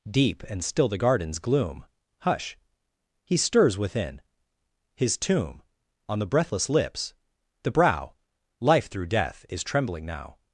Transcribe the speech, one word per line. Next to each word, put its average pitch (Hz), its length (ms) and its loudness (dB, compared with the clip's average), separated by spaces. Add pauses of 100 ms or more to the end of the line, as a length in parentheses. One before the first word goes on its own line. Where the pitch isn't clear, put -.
Deep 113 400 2
and 92 140 -6
still 135 260 2
the 101 80 -2
garden's 95 440 0
gloom: 104 460 -2 (340)
Hush! - 380 -2 (680)
He 180 100 0
stirs 165 420 4
within 95 440 -4 (720)
His - 220 0
tomb! 92 460 -2 (440)
On 107 120 -4
the 104 80 -2
breathless 131 420 0
lips, 135 460 -2 (480)
the 123 80 -2
brow, 101 420 2 (480)
Life 143 280 4
through 92 180 -6
death 92 400 -2
is 90 160 -8
trembling 90 420 -4
now. 78 320 -10 (160)